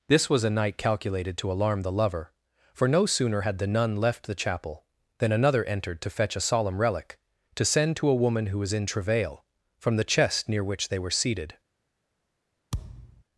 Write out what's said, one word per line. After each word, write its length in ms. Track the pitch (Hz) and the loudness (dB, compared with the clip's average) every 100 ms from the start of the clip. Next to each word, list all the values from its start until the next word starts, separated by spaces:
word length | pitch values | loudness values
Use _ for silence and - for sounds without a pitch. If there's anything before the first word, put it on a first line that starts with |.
| - | 4
This 220 | 151 - | 4 4
was 140 | 143 | 2
a 60 | 110 | 2
night 280 | 107 107 - | 2 0 0
calculated 600 | 113 107 107 95 92 90 | 0 0 -2 -2 -4 -4
to 140 | 101 | -2
alarm 300 | 92 104 101 | 0 0 0
the 100 | 92 | 0
lover; 420 | 95 107 87 78 _ _ _ _ | 0 0 -2 -10 _ _ _ _
for 140 | - 127 | 0 2
no 180 | 156 | 4
sooner 360 | 202 - 120 104 | 2 2 0 0
had 200 | 104 95 | -2 -2
the 80 | 101 | 0
nun 300 | 107 117 104 | 2 2 2
left 300 | 117 117 - | 0 0 -8
the 80 | |
chapel, 500 | 98 107 87 82 78 _ _ _ _ | -4 -4 -4 -8 -12 _ _ _ _
than 140 | 113 | 0
another 320 | 110 139 131 | 4 4 2
entered 360 | 104 101 95 85 | 0 -4 -4 -8
to 100 | - | -8
fetch 240 | - 107 98 | -2 -2 -2
a 40 | |
solemn 380 | - 117 101 95 | 0 0 0 0
relic, 400 | 117 87 - - _ _ _ | 0 0 -8 -20 _ _ _
to 100 | - | -2
send 320 | - 156 156 156 | 0 2 0 0
to 120 | 147 | 2
a 60 | |
woman 320 | 127 120 113 107 | 4 2 2 -2
who 120 | 101 | -2
was 140 | 98 | -2
in 140 | 104 101 | -2 -2
travail, 580 | 110 92 117 90 69 _ _ _ _ | -2 0 0 0 -6 _ _ _ _
from 160 | 127 110 | -2 0
the 80 | |
chest 440 | 110 - 131 - - | 2 2 2 0 -2
near 160 | 107 | -2
which 240 | 98 98 - | -2 -4 -4
they 100 | 98 | -4
were 100 | 90 | -2
seated. 480 | - 127 98 76 - _ _ _ _ _ _ _ _ _ _ _ - - - - - _ | -2 -2 -4 -8 -14 _ _ _ _ _ _ _ _ _ _ _ -8 -8 -18 -20 -20 _